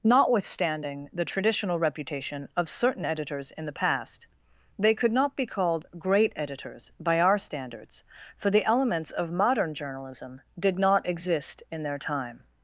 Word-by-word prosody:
Notwithstanding 165 - +3
the 175 -1 -2
traditional 200 -2 +1
reputation 145 -2 -3
of 175 -1 +1
certain 245 +10 +2
editors 145 -3 -3
in 160 - -10
the 150 - -7
past, - - -1 0.5
they 215 +2 +5
could 230 +1 +1
not 270 +3 +2
be 265 - -1
called 170 -7 -1
great 195 +5 +3
editors 140 -3 -8
by 165 0 +1
our 190 +4 +5
standards; 130 - -4 0.3
for 200 - 0
the 210 +1 +4
elements 220 - +1
of 170 - -4
modern 190 -2 +1
journalism 135 -2 -9 0.2
did 190 0 +1
not 195 0 +4
exist 170 -3 +1
in 160 -1 -7
their 145 -1 -3
time. 135 -5 -5
165 Hz, 150 wpm, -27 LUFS, 145-200 Hz, 0.5 s, they